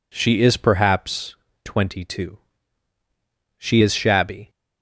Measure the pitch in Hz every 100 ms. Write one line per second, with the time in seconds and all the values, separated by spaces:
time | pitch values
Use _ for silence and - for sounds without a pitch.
0 | _ - - 110 120 - - 95 101 92
1 | - - - - _ _ - 110 95 -
2 | 90 - 87 - _ _ _ _ _ _
3 | _ _ _ _ _ _ - 113 107 -
4 | 113 98 92 98 101 _ _ _